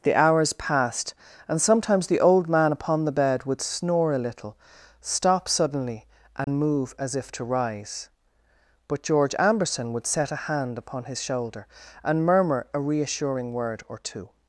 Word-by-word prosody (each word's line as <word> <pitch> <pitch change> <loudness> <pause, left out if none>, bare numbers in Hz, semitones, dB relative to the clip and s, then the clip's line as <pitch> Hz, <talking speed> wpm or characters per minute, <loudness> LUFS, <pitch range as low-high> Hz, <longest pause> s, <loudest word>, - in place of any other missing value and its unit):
The - - +3
hours 160 -1 +5
passed, 130 -6 -1 0.3
and 160 0 -1
sometimes 210 -2 +4
the - - +2
old 180 -1 +6
man 160 -1 +4
upon 155 +1 -1
the 150 - 0
bed 135 -2 +1
would 135 -1 -4
snore 170 -3 0
a 135 - 0
little, 120 -3 -8 0.4
stop 185 -1 +1
suddenly, 135 -8 -1 0.3
and 140 +1 -3
move 145 -3 -1
as 135 0 -5
if 130 - -6
to - - -7
rise, 115 -5 -4 0.8
but 145 0 -5
George 145 -3 +2
Amberson 180 - +2
would 120 -1 -5
set 150 -3 0
a 150 - -6
hand 130 -6 -3
upon 130 +1 -10
his 125 -1 -7
shoulder, 115 -6 -5 0.3
and 160 +1 +1
murmur 175 -8 +3
a 145 - -2
reassuring 140 -3 -2
word 115 -2 -5
or - - -11
two. - - -10
140 Hz, 165 wpm, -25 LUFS, 125-160 Hz, 0.8 s, old